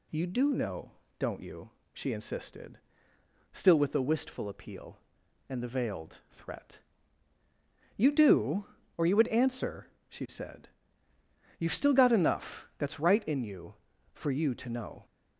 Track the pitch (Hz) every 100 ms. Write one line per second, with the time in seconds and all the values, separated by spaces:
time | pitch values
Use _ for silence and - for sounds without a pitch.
0 | _ 156 175 202 285 185 104 92 - _
1 | _ _ 123 98 90 85 104 _ _ -
2 | 139 107 - 113 - - 90 - _ _
3 | _ _ _ _ _ - 196 160 143 143
4 | 127 156 - - 104 - - 101 78 95
5 | _ _ _ _ _ 127 120 127 120 87
6 | 80 - _ - - - _ - _ _
7 | _ _ _ _ _ _ _ _ _ -
8 | 247 294 302 147 110 185 - _ _ -
9 | 170 202 226 226 254 - 98 82 - _
10 | _ - 131 - 85 73 73 _ _ _
11 | _ _ _ _ _ _ 165 - 285 262
12 | 247 226 156 87 - - - _ 143 -
13 | 165 208 190 143 107 95 85 - _ _
14 | _ - 147 135 156 117 - 120 90 107
15 | - _ _